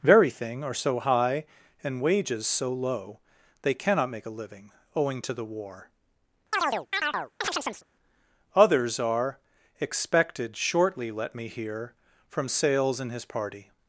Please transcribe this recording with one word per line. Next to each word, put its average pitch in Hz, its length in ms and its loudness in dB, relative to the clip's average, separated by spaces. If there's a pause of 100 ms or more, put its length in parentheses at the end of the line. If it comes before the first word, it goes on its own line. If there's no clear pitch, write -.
Very 175 280 8
thing 120 320 -10
are 131 100 -6
so 127 260 0
high 127 460 2 (380)
and 131 180 -4
wages 143 460 0
so 131 260 0
low 123 460 -6 (420)
They 139 120 0
cannot 147 360 0
make 110 160 -12
a 110 100 -10
living 104 360 -14 (240)
(owing 139 280 0
to 131 100 -6
the 117 120 -6
War) 101 460 -12 (2750)
others 143 460 6
are 120 400 -2 (400)
Expected 139 760 0
shortly 170 540 0
let 110 240 -6
me 117 140 -10
hear 110 460 -8 (340)
from 139 200 -4
Sales 135 520 2
and 123 100 -4
his 117 160 -8
Party. 101 460 -8 (160)